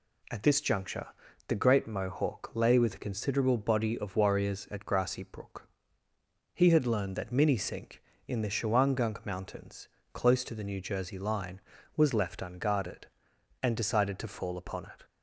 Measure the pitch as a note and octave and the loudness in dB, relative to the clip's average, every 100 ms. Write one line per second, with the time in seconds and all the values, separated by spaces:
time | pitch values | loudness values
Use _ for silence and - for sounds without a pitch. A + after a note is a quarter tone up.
0 | _ _ - G2+ D3 C#3 - G2+ F#2 - | _ _ -10 0 2 2 0 -2 -2 -8
1 | - - - _ - G#2+ B2+ C3+ - G#2 | -8 -16 -20 _ -6 2 4 4 2 -4
2 | F#2+ E2+ F#2 - - A2+ A#2 B2 A#2 - | -4 -2 -4 -4 -8 0 4 4 4 0
3 | G#2+ G2 - C3+ C3 A#2+ G#2 G#2+ A2 A#2 | -6 -4 -2 2 2 0 2 0 0 -2
4 | G2+ A2 G#2 G2 G2+ G2 - G2+ - G2 | -2 2 4 4 0 -2 -6 -10 -2 -2
5 | F#2 - - - - - - _ _ _ | 0 -6 -10 -12 -14 -16 -18 _ _ _
6 | _ _ _ _ _ - F3 E3 B2 G#2+ | _ _ _ _ _ 4 6 6 4 0
7 | G2 F#2+ - B2 D#3 A#2 - - - - | -2 -4 -2 2 4 4 -2 -8 -12 -20
8 | _ _ - A#2+ G#2+ - A2 A#2 C#3 B2+ | _ _ -4 -2 0 -2 2 2 4 2
9 | A2+ G2+ G#2 F#2+ F#2+ - - - - _ | 0 -2 -6 -6 -6 -12 -14 -18 -20 _
10 | _ - A#2+ B2+ - A2 G2+ G2 - G2 | _ 2 4 4 0 -6 -4 -4 -2 -4
11 | F#2 F#2 G2+ G#2+ F#2 F#2 _ - - - | -4 -4 -2 -2 -4 -12 _ -20 -10 0
12 | D3+ A#2 F2+ - F#2 F2+ G#2+ G2+ F#2 - | 2 2 0 -4 -10 -4 0 0 -2 -10
13 | - _ _ _ _ _ B2+ A2+ A2 A2 | -20 _ _ _ _ _ -2 0 0 2
14 | G2+ G2 G#2 - F#2 F2+ - F#2 F2+ - | 2 -2 -8 -6 -4 -4 -6 -8 -8 -18
15 | - _ | -20 _